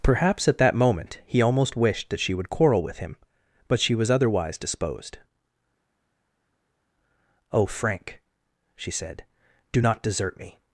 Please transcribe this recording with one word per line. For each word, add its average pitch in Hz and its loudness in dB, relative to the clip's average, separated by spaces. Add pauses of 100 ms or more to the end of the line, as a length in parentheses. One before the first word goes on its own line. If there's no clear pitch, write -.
Perhaps 170 2
at 147 2
that - 2
moment 117 0
he 123 2
almost 131 2
wished 113 0
that - -6
she - -4
would 92 -6
quarrel 131 4
with 71 -10
him, 85 -10 (500)
but 120 0
she - 0
was 113 -2
otherwise 107 0
disposed. - -8 (2250)
"Oh, 107 4
Frank," - -6 (540)
she - -10
said, 85 -10 (480)
"do 123 2
not 113 0
desert 95 -4
me." - -20 (140)